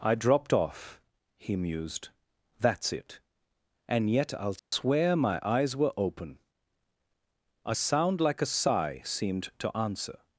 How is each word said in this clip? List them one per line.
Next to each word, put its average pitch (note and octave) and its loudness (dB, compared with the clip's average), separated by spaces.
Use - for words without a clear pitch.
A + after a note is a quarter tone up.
'I A2+ 4
dropped B2 4
off,' - 0
he - -4
mused, E2 -4
'that's - 0
it! - -10
And A2+ 0
yet C3 0
I'll G2 -4
swear D#3 0
my A2 2
eyes B2 0
were C#3+ 2
open!' F2 -4
A A2+ -2
sound E3 0
like D3 2
a D3 2
sigh D#2+ 0
seemed F#2+ -4
to - -6
answer. G#2+ -6